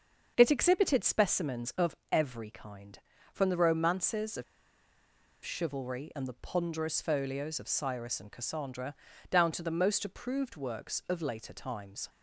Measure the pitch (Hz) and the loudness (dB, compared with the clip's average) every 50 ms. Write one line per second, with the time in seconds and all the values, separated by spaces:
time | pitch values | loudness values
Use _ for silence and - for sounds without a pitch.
0 | _ _ _ _ _ _ _ - 240 - 294 240 - 349 370 - 392 - 294 247 | _ _ _ _ _ _ _ 8 8 8 8 4 6 4 6 4 4 4 4 2
1 | - - - - 208 - - - 175 139 127 120 120 - - - 175 170 - _ | 2 0 2 2 2 2 2 -2 -2 -2 -2 -4 -6 -6 0 2 0 0 0 _
2 | _ _ - 160 151 131 123 117 113 107 - - - 107 104 98 101 101 98 - | _ _ 2 2 2 0 -4 -8 -10 -10 -12 -14 -14 -14 -14 -14 -14 -16 -18 -20
3 | _ _ _ _ - - _ - 196 190 180 170 175 165 165 165 160 170 180 190 | _ _ _ _ -20 -20 _ 0 2 2 4 4 4 4 4 4 2 2 2 0
4 | - - - 214 214 220 - - 120 _ _ _ _ _ _ _ _ _ _ _ | -2 -2 -2 -2 -4 -4 -6 -10 -10 _ _ _ _ _ _ _ _ _ _ _
5 | _ _ _ _ _ _ _ _ - - - - 180 151 139 135 127 123 127 127 | _ _ _ _ _ _ _ _ -12 -10 -4 -4 -4 -2 -2 -4 -4 -4 -4 -6
6 | 147 160 - 139 135 127 123 _ - - - 180 170 170 160 160 156 160 - - | -6 -8 -6 -6 -6 -6 -6 _ -12 -2 0 0 0 0 -2 -2 -2 -2 -2 -4
7 | - - 151 139 139 135 135 139 143 156 156 - - - - - 151 135 127 123 | 0 0 0 2 2 -2 -2 -4 -4 -4 -6 -8 -6 -4 -4 -2 -2 -2 -2 -2
8 | 117 123 - - 107 101 - - - - - 156 143 135 123 127 127 139 147 _ | -4 -6 -6 -6 -8 -12 -10 -8 -6 -4 -4 -4 -4 -6 -6 -6 -6 -8 -8 _
9 | - - - - - - - 180 175 165 156 - 160 165 160 170 180 208 208 - | -20 -20 -20 -20 -6 2 4 4 4 4 2 -2 -2 -2 2 4 4 4 2 0
10 | - 185 _ - - 247 262 277 277 - - 160 135 123 113 110 - - - - | -4 -6 _ -8 -6 -4 -2 -2 -4 -4 -6 -6 -4 -4 -4 -6 -6 -8 -8 -8
11 | _ - 180 165 165 135 117 110 - - 113 - - 135 117 104 101 98 101 - | _ -4 -4 -2 -2 -4 -4 -6 -10 -14 -14 -8 -6 -6 -6 -6 -8 -10 -10 -12
12 | - - _ _ | -12 -12 _ _